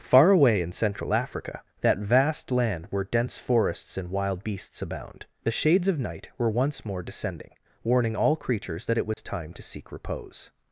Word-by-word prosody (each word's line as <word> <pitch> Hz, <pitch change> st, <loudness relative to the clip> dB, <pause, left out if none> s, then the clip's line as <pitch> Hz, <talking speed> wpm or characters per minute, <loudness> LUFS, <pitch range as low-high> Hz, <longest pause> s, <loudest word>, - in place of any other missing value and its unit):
Far 135 Hz, +9 st, +8 dB
away 125 Hz, -, +6 dB
in 85 Hz, -, -6 dB
Central 100 Hz, +2 st, -1 dB
Africa, -, -, -2 dB, 0.2 s
that -, -, +4 dB
vast 130 Hz, +9 st, +3 dB
land 115 Hz, -10 st, 0 dB
where 100 Hz, 0 st, -1 dB
dense 115 Hz, +5 st, 0 dB
forests 115 Hz, -5 st, 0 dB
and 90 Hz, -2 st, -6 dB
wild 100 Hz, 0 st, -2 dB
beasts 105 Hz, -3 st, -5 dB
abound, -, -, -8 dB, 0.2 s
the 115 Hz, -, +1 dB
shades 175 Hz, +10 st, +3 dB
of 185 Hz, -6 st, +2 dB
night 130 Hz, -, -6 dB
were 120 Hz, -1 st, +2 dB
once 135 Hz, +5 st, 0 dB
more 95 Hz, -4 st, -5 dB
descending, -, -, -5 dB, 0.3 s
warning 115 Hz, -1 st, +2 dB
all 150 Hz, +7 st, +3 dB
creatures 100 Hz, -, -3 dB
that 115 Hz, -, +1 dB
it -, -, 0 dB
was 110 Hz, -, -2 dB
time 85 Hz, -5 st, -6 dB
to -, -, -11 dB
seek -, -, -5 dB
repose. -, -, -8 dB
115 Hz, 185 wpm, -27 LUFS, 100-130 Hz, 0.3 s, Far